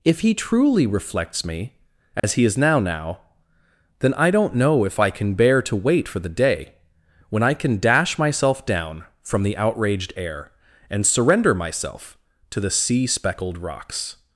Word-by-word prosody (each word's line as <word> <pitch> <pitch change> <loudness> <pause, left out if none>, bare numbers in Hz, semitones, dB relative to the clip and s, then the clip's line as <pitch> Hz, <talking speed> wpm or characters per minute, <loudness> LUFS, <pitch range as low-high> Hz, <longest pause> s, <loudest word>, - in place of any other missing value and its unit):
If 165 0 +2
he 220 +1 +3
truly 230 - +2
reflects 85 -5 -4
me, 80 -1 -9 0.4
as 105 -1 -1
he 120 - +3
is 110 - 0
now 150 +2 +4
now, 85 -2 -5 0.8
then 130 +1 +1
I 165 +5 +3
don't 210 -8 +1
know 140 +1 +3
if 95 +1 -5
I 105 -2 +4
can 100 -1 -4
bear 130 +5 +5
to 120 - -4
wait 100 - +1
for - - -7
the - - -9
day 80 - 0 0.6
when 110 +1 -1
I 135 +4 +4
can 145 -6 -2
dash 120 - +3
myself 140 -3 0
down 85 -6 -4 0.2
from 110 -3 -3
the 100 +1 -2
outraged 105 -3 -2
air 80 -5 -9 0.4
and 100 0 -2
surrender 165 - +5
myself 85 -2 -7 0.3
to - - -5
the 100 -2 -3
sea 125 +6 +2
speckled 95 -6 -3
rocks. 90 - -8
110 Hz, 170 wpm, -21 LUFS, 95-140 Hz, 0.8 s, bear